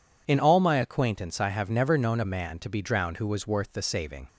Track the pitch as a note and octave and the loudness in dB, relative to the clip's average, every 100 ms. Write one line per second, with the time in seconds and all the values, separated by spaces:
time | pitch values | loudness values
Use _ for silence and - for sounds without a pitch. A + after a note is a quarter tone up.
0 | _ _ - C#3+ D3 F3+ F3+ C#3+ A#2+ - | _ _ 0 4 6 6 4 2 0 0
1 | B2 G#2 F2 - G2+ G2+ G2 A2+ C3+ D#3 | 0 -2 -6 -2 -2 -2 -2 0 2 2
2 | A#2 A#2 G2 F#2 E2 E2 G#2 G#2 F#2 G#2+ | 2 0 -2 -4 -6 -8 -6 -6 0 0
3 | F2 E2 G#2 G#2 - G#2 G2 G#2+ - G2 | 0 -2 -2 -2 -2 -2 -2 -6 -4 -4
4 | D#2 C#2 C2 | -6 -10 -14